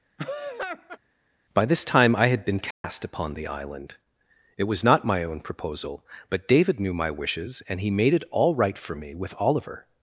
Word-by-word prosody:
By - - +5
this 170 -1 +3
time 125 -4 +6
I 115 +1 +5
had 125 -5 0
been 100 -1 -1
cast 105 - -5
upon 75 -1 -6
the 80 +1 -8
island. 70 0 -10 0.6
It 100 - -1
was 110 +1 -1
not 125 - +7
my 95 -6 0
own 80 -2 -7
proposal, - - -8 0.3
but 95 0 -4
David 170 +8 +5
knew 95 -2 -2
my 80 -2 -1
wishes, 80 - -4
and 95 -2 -5
he 105 +1 -2
made 110 +9 +4
it 170 - +1
all 170 +1 +3
right 100 -9 +1
for - - -9
me 75 -1 -13
with - - -8
Oliver. - - -1
100 Hz, 185 wpm, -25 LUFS, 80-125 Hz, 0.6 s, not